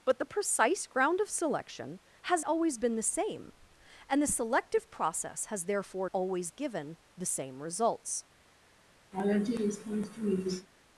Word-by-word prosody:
But - - +4
the - - -1
precise 410 -1 +3
ground 285 +10 +4
of 420 - -1
selection 335 -4 -2 0.2
has 360 -4 +2
always 320 -4 +2
been 235 -1 +1
the 225 - -1
same, 350 - 0 0.6
and 275 +1 +4
the 295 - +4
selective 300 - +2
process - - -2
has 210 -6 -3
therefore 190 -2 -2
always 185 -3 -1
given 170 - -6 0.2
the 185 0 -7
same 135 -4 -2
results. 175 +9 0
245 Hz, 120 wpm, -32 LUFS, -, 0.6 s, But